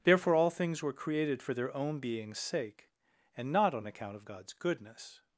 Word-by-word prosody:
Therefore 180 Hz, -1 st, +7 dB
all 165 Hz, +1 st, +7 dB
things 170 Hz, -2 st, -2 dB
were 145 Hz, -3 st, -2 dB
created 150 Hz, -2 st, -1 dB
for 135 Hz, -, -3 dB
their 125 Hz, +2 st, -3 dB
own 145 Hz, +2 st, -2 dB
being's 115 Hz, -4 st, -5 dB
sake, -, -, -4 dB, 0.5 s
and 125 Hz, +3 st, -5 dB
not 205 Hz, +1 st, +5 dB
on 110 Hz, -, -5 dB
account 105 Hz, -1 st, -10 dB
of 105 Hz, 0 st, -16 dB
God's 95 Hz, -3 st, -13 dB
goodness. 115 Hz, -11 st, -5 dB
135 Hz, 190 wpm, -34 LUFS, 110-165 Hz, 0.5 s, Therefore